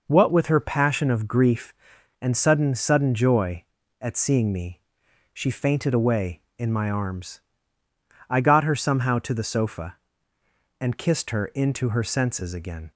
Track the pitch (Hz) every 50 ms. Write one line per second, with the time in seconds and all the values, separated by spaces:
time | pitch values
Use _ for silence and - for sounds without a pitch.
0 | _ - 143 175 214 - 165 175 160 - 160 147 - - - 147 143 143 135 -
1 | 156 135 123 110 110 107 - 123 131 123 117 - - - _ _ _ - - _
2 | _ _ _ _ 123 127 123 - - 160 156 147 151 143 131 110 - - 151 143
3 | 139 135 123 110 123 131 123 110 95 90 87 85 _ _ _ _ _ _ _ _
4 | 120 120 - - - - 139 127 110 104 98 90 87 90 90 _ _ _ _ _
5 | _ _ _ _ _ _ _ - - 135 120 - - 143 143 143 - 143 123 117
6 | 113 120 117 107 95 90 85 _ _ _ _ - 120 113 113 107 107 104 104 104
7 | 101 95 92 92 90 - - _ _ _ _ _ _ _ _ _ _ _ _ _
8 | _ _ _ _ - _ 127 131 127 147 147 156 147 156 147 - - 151 135 131
9 | 123 131 123 120 - - 123 113 107 - - 113 110 107 - - 82 85 - _
10 | _ _ _ _ _ _ _ _ _ _ _ _ _ _ _ _ 131 127 120 -
11 | - 170 160 - - - 117 107 101 - _ 135 135 139 131 - 127 120 104 117
12 | 107 - - 135 127 123 - - 92 87 90 87 82 90 85 82 80 82 _